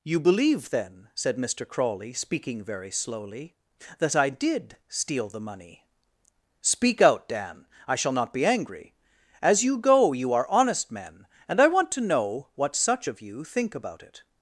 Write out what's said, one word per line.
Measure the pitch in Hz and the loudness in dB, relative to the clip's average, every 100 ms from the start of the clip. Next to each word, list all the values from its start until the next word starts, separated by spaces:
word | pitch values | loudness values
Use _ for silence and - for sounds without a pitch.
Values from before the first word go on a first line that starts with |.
"You | 151 165 | 0 4
believe, | 156 202 294 254 - | 6 6 2 0 -2
then," | 127 92 92 98 | -4 -4 -14 -16
said | - 135 120 | -6 -4 -2
Mister | 120 - | -4 -6
Crawley, | 123 - 123 98 110 | -6 -2 -2 -2 -8
speaking | 127 - 165 - 113 | -10 -6 -6 -6 -8
very | 101 98 95 | -8 -10 -6
slowly, | - - 113 104 113 160 _ _ _ - - | -6 -6 -8 -10 -14 -16 _ _ _ -20 -2
"that | 156 | 2
I | 156 139 | 2 2
did | 156 302 294 113 - _ | 0 -2 -2 -6 -20 _
steal | - - 135 107 | -8 -4 -4 -6
the | 107 | -8
money. | 107 98 87 82 _ _ _ _ _ _ _ _ | -12 -14 -18 -20 _ _ _ _ _ _ _ _
Speak | - - 247 214 | -2 2 0 6
out, | 180 110 - | 6 6 -6
Dan; | 110 95 80 _ - - | -8 -8 -12 _ -18 -6
I | |
shall | 131 139 | -2 0
not | 131 117 | -2 -2
be | 123 | 0
angry. | 165 247 120 87 - _ _ _ _ _ | 0 0 -4 -12 -18 _ _ _ _ _
As | 165 202 | 2 4
you | 254 269 | 2 2
go | 262 269 202 | 6 6 6
you | 127 127 | 2 0
are | 120 127 | 0 2
honest | 208 254 208 - | 2 2 0 -6
men, | 104 85 80 - _ - | -10 -12 -18 -20 _ -4
and | 185 | 4
I | 302 | 4
want | 370 359 | 4 0
to | 269 214 | -4 0
know | 143 101 120 - | 2 2 -4 -10
what | - 143 - | -4 -2 0
such | - 247 - | -2 -2 -4
of | 110 | -8
you | 104 113 | -14 -14
think | 156 240 226 | -6 -4 -4
about | 139 104 85 | -6 -12 -14
it." | - - _ _ | -20 -20 _ _